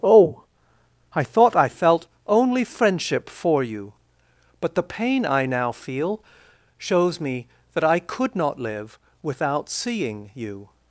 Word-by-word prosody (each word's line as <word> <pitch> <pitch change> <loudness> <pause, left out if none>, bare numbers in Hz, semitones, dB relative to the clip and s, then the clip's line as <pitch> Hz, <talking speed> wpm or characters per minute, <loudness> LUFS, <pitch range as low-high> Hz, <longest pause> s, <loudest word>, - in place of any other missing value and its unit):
Oh! - - +7 0.7
I - - +1
thought 235 +1 +5
I - - +5
felt 165 -1 +2 0.2
only 250 +4 +4
friendship 210 - 0
for 155 -6 +1
you; 105 -4 -10 0.7
but - - -4
the - - +1
pain 245 +2 -1
I 135 -1 +2
now 125 -2 -1
feel, 145 - -5 0.6
shows 175 -3 +1
me 125 -5 -6 0.3
that 165 - -2
I 165 +2 +4
could 255 +9 -4
not 145 -6 -2
live 110 -2 -8 0.2
without 145 -1 -3
seeing 115 - -5
you." 100 -4 -11
155 Hz, 140 wpm, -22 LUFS, 125-205 Hz, 0.7 s, Oh